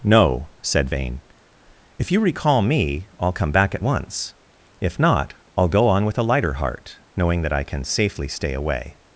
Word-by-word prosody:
"No," 105 - +5
said 65 -2 +1
Vane. 65 -1 -5 0.8
"If - - -4
you 195 - +4
recall 150 - +3
me, 95 - 0
I'll 90 +1 0
come 75 - -2
back 95 +4 +4
at - - -7
once; - - -3 0.5
if - - -3
not, - - +3 0.2
I'll 90 -1 +4
go 120 +9 +4
on 100 0 +3
with 105 +3 -2
a - - +3
lighter 115 - +2
heart, 70 -2 -6 0.2
knowing 85 -1 +1
that 75 -1 -2
I 70 -1 0
can 70 -1 -7
safely 100 -5 -1
stay - - -4
away." 70 +4 -4
90 Hz, 185 wpm, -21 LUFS, 70-110 Hz, 0.8 s, No